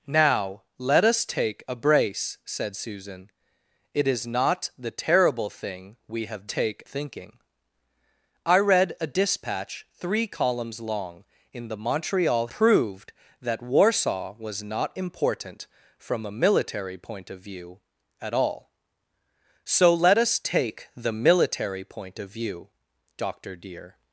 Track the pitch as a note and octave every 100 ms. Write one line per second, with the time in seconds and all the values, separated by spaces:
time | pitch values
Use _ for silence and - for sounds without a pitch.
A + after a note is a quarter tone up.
0 | - D3+ D3+ A#2+ G2 G2+ _ _ B2+ D3+
1 | G#3+ A#3 - - A2+ G#2 - A#2+ C#3+ D3+
2 | A2 G2 - - - - A2 G2 A#2 G2+
3 | F#2+ F#2 G2 _ _ _ _ _ _ D3
4 | C3+ B2 A#2 B2 C3+ F3+ - - A#2+ -
5 | - F3+ F3 A#2+ G#2 - G#2 F#2 F#2+ A2
6 | - A2+ G#2+ G#2+ G#2 - A2+ A2 - C#3
7 | D3 - F#2 _ _ _ _ _ _ _
8 | _ _ _ _ E3 F#3 G3+ F#3 F#3 -
9 | D#3 F3 G3 - B2 G2 G2+ - - _
10 | F3 G#3+ A3+ - B2+ A#2+ A#2 A2 A2 G#2+
11 | F#2 F2 _ _ _ B2 A#2 G#2 A2 D3
12 | - F#3+ D#3+ A#2+ A#2+ - A3+ G3 A2+ F#2+
13 | - _ _ _ A#2+ A2+ B2 C3+ G#3 G#3+
14 | - F#2+ F#2+ A2 A2 G2 G#2 G#2+ C#3+ -
15 | F#3 - C3+ A2 F#2+ F2+ - _ _ _
16 | - A#2 G#2+ G#2+ F3+ G3 A2 G#2 F#2+ F#2
17 | - G2+ F#2+ F#2+ G2+ F#2 F2 F#2 _ _
18 | _ _ A2 A#2 A#2 - _ _ _ _
19 | _ _ _ _ _ _ - - F3 E3+
20 | F3 G#3 A#3 - - E3+ A#2+ - - -
21 | A#2 A2 C3+ F3+ D3 - G#2+ F#2+ F#2+ -
22 | F#2+ G2+ G2+ G#2+ A2+ F2 - _ _ _
23 | _ - G2+ - G2+ F2+ F#2+ E2+ F#2 _
24 | _